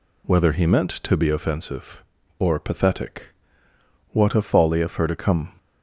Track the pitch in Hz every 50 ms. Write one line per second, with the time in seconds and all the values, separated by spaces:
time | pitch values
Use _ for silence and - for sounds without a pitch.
0 | _ _ _ _ _ - 90 87 82 82 73 85 87 80 101 143 92 87 - -
1 | - - 98 78 82 76 76 78 - 82 76 78 - - 69 65 - - - -
2 | _ _ _ _ _ _ _ _ 98 90 80 76 _ - 82 - - 95 92 -
3 | - - _ - - - _ _ _ _ _ _ _ _ _ _ _ _ _ _
4 | _ _ _ 117 104 101 - 110 101 - - 95 95 85 82 82 82 82 - -
5 | 82 80 85 - - 104 90 82 76 - - _ _ _ _ _